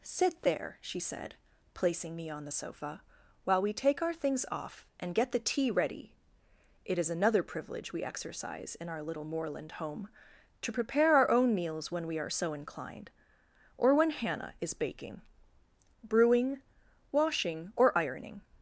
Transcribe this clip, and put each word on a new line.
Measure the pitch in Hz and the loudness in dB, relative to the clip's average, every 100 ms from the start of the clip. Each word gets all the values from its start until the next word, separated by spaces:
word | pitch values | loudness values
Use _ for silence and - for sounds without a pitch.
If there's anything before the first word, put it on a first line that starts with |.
"Sit | - - 359 339 | -12 2 2 4
there," | 180 160 - - | 0 0 -6 -10
she | - 185 | -8 -6
said, | - - - - _ _ _ | -6 -8 -10 -14 _ _ _
placing | - 180 170 165 | 0 0 0 -6
me | 165 160 | -8 -8
on | 151 | -8
the | 143 | -8
sofa, | - - - 147 151 - - - _ | -8 -8 -8 -8 -10 -16 -20 -20 _
"while | - 185 | 2 4
we | 208 | 2
take | 208 277 285 | 2 2 2
our | 339 | -2
things | 330 277 269 - | 0 0 0 -2
off | 147 139 - - - | -6 -8 -14 -20 -8
and | 180 | -2
get | 175 262 | 0 2
the | 240 | 0
tea | - - 262 | 0 0 2
ready; | 180 151 - - _ _ _ _ _ _ _ - | 2 0 -4 -12 _ _ _ _ _ _ _ -2
it | 175 | 0
is | 165 | 0
another | 170 208 214 | 2 4 4
privilege | - 208 - - - | 0 -6 -6 -8 -6
we | 170 | -6
exercise | - - - 165 - 80 - - | -6 -6 -10 -8 -10 -8 -10 -10
in | 170 | -8
our | 160 | -6
little | 151 156 151 | -6 -6 -4
moorland | 160 160 143 156 | -4 -4 -6 -10
home, | - 156 151 196 - - - _ _ | -8 -6 -6 -10 -16 -20 -20 _ _
to | - | -6
prepare | 220 226 285 320 294 | -4 -2 2 6 6
our | 254 | 6
own | 240 254 | 6 4
meals | 202 170 156 - | 2 0 -4 -4
when | 170 165 | -4 -2
we | 160 | -4
are | - | -4
so | - 170 | -2 -2
inclined, | 147 147 - 131 - 202 _ _ _ _ _ _ - | -4 -8 -10 -10 -12 -18 _ _ _ _ _ _ 2
or | 254 | 4
when | 285 320 | 6 4
Hannah | 294 202 151 - - | 0 -4 -4 -6 -6
is | 170 | -8
baking, | - 147 - 92 - - _ - _ _ _ _ _ | -4 -4 -4 -12 -12 -18 _ -20 _ _ _ _ _
brewing, | 220 220 233 240 254 269 _ _ _ _ _ | 2 6 8 6 4 -4 _ _ _ _ _
washing, | 285 311 - 175 160 175 - | 2 2 0 -4 -4 -8 4
or | 254 - | 4 4
ironing." | 151 143 - 202 - - | -2 -6 -12 -14 -18 -20